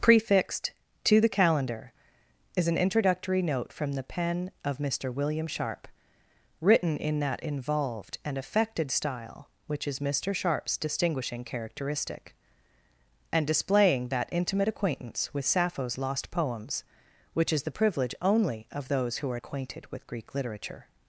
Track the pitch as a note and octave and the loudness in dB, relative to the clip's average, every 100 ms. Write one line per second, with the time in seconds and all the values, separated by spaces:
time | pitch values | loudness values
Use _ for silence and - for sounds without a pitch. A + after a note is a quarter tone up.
0 | - A3+ - G3 - - - _ _ _ | 8 6 8 4 4 -6 -8 _ _ _
1 | - G#3+ G#3 - F3 D#3 B2+ A2+ B2 _ | 4 6 6 4 4 4 0 -4 -10 _
2 | _ _ _ _ _ - E3 E3+ F#3 A3+ | _ _ _ _ _ 0 2 2 4 4
3 | F#3+ F3+ - F#3 F3 C3 - - C#3+ C3+ | 4 2 0 0 2 0 -2 -4 -2 -2
4 | - - E3+ F3 E3+ _ C#3+ C3+ C#3+ - | -4 -2 0 0 -4 _ -4 -2 -2 -2
5 | C3 B2 D3 D#3 D#3+ - A#2+ - - - | -4 -2 -2 -2 -4 -4 -4 -4 -12 -20
6 | _ _ _ _ _ _ E3+ A3 E3+ D3+ | _ _ _ _ _ _ 4 4 4 0
7 | D3+ D3+ C#3+ - D3+ C#3+ B2+ D3+ C3+ A2+ | 0 0 -2 -2 -4 -4 -2 0 0 -4
8 | - - D3+ C3+ - A3 A3 - C#3+ - | -10 -8 -4 -4 -2 0 0 -2 -2 -2
9 | D3+ B2 A2+ - - _ - D3 - C3+ | -2 -6 -10 -14 -18 _ -6 -4 -4 -2
10 | C#3+ C#3+ - F#3+ F3+ D3 - - D3+ - | -2 -2 -2 -2 0 0 -2 -4 -4 0
11 | F3 C#3 - A#2+ A#2+ A#2+ A2+ - C#3 D3 | 0 0 -4 -8 -6 -6 -6 -6 -4 -4
12 | - - - _ _ _ _ _ _ _ | -4 -8 -14 _ _ _ _ _ _ _
13 | _ _ _ E3 D3 D#3 - G3+ G3+ C3 | _ _ _ 0 0 -2 2 6 6 4
14 | B2 B2+ - F3 F3+ G3 G3 - F#3 - | 0 -2 0 -2 0 0 0 0 -2 -2
15 | A#2 - - C#3+ - F3+ F3 - B2 B2+ | -6 -6 -4 -4 0 0 0 -2 -4 -2
16 | C3 C#3 - F3 D3 A#2 G#2+ - - _ | -2 -4 -4 -2 -2 -4 -6 -8 -10 _
17 | _ _ _ - E3 D3+ - - A3 D#3 | _ _ _ -2 0 0 -2 0 0 2
18 | B2 - F#3+ A3 F#3 A2 - D3 C3 C3+ | -2 0 2 4 2 -2 -6 -8 -2 0
19 | B2 - C3+ A#2+ - C#3 C3 - - G#2+ | 0 -2 -4 -4 -4 -6 -6 -10 -10 -12
20 | - A#2+ - C#3 C3 G#2+ - - - _ | -8 -10 -4 -4 -4 -6 -8 -12 -16 _